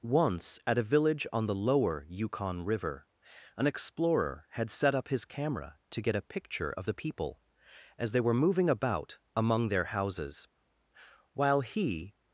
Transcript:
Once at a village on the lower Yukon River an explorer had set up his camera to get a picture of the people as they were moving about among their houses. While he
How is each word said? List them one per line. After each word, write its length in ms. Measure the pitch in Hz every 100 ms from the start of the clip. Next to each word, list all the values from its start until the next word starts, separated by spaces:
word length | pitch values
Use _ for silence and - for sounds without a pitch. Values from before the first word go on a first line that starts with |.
Once 540 | 117 143 147 87 - -
at 140 | - 117
a 40 |
village 440 | 107 147 156 156 -
on 140 | 117
the 80 | 107
lower 540 | 98 107 143 104 76 76
Yukon 560 | 90 110 - 98 87
River 420 | 87 110 82 67 _ _ - - -
an 120 | - 139
explorer 800 | - - - 170 151 73 69 _
had 180 | - 113
set 260 | - 143
up 120 | 135 -
his 160 | 127
camera 540 | - - 151 110 71 - _
to 120 | -
get 140 | 110
a 60 | 101
picture 520 | - - - - 73 -
of 120 |
the 80 | 92
people 500 | 101 156 - 71 - _ _ - - - -
as 140 | 117
they 80 | 123
were 140 | 117
moving 340 | 117 160 180 175
about 500 | 120 131 90 - - _ -
among 320 | 113 113 113
their 160 | 95
houses. 640 | 87 104 98 87 71 - - _ _ _ _ - - - _
While 280 | - 139 139
he 540 | 131 214 165 82 95 _ _